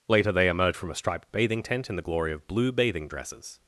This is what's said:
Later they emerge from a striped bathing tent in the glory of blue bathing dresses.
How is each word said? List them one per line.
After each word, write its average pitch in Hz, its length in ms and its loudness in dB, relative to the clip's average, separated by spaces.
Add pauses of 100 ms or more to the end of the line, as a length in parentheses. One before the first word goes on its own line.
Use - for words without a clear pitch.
Later 107 240 4
they 92 160 6
emerge 87 300 2
from 85 160 -8
a 76 40 -10
striped - 360 -6
bathing 110 320 0
tent 123 260 -4
in 104 60 -6
the 85 80 -4
glory 80 300 -2
of 76 140 -10
blue 120 240 0
bathing 113 360 0
dresses. - 500 -14 (120)